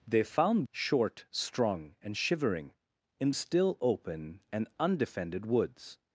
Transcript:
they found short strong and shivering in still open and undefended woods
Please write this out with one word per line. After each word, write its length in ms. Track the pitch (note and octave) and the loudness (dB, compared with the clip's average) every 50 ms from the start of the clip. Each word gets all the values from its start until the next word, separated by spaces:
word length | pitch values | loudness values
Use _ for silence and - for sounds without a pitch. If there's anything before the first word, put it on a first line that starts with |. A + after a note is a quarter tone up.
| _ | _
they 160 | - G#2+ A2 G#2+ | 2 2 2 2
found 420 | - - - D#3+ G3 A#3 G#3+ C#3 - | 2 2 2 2 4 4 2 0 -2
short 540 | - - - - D3+ C3 A2+ G2 _ - - _ | -6 -8 -2 0 2 2 2 0 _ -8 -20 _
strong 640 | - - - - - - A#2+ G#2+ F#2+ E2 D#2 D2+ - _ | -8 -8 -8 -6 0 0 0 0 0 -2 -8 -14 -20 _
and 160 | - G#2 G#2 | -10 -8 -6
shivering 560 | - - - F3 D#3 C#3+ A2+ F#2 E2 D2 C2+ _ _ _ _ _ _ _ _ _ _ | -4 0 -2 0 0 2 0 0 -2 -6 -10 _ _ _ _ _ _ _ _ _ _
in 120 | C3+ C#3+ C3+ | 0 0 0
still 440 | - - _ - F3 F#3+ F#3+ F3 _ | 0 -4 _ 2 2 2 2 0 _
open 600 | B2 B2+ G#2+ - _ F2+ E2 D#2+ D#2 D#2 F2 G2 _ _ | 2 2 2 0 _ -8 -8 -8 -8 -10 -12 -14 _ _
and 160 | - G#2+ A2 - _ - | -4 -4 -4 -6 _ -2
undefended 640 | D#3 F#3 G3 D#3 B2 - - G2+ F2+ F2 E2+ F#2+ G#2 | 0 0 2 2 0 -2 -2 -6 -6 -4 -6 -6 -2
woods 520 | A2 A#2+ A#2+ F#2 D2+ - - - - - _ _ _ | 2 2 2 2 0 -4 -14 -20 -20 -20 _ _ _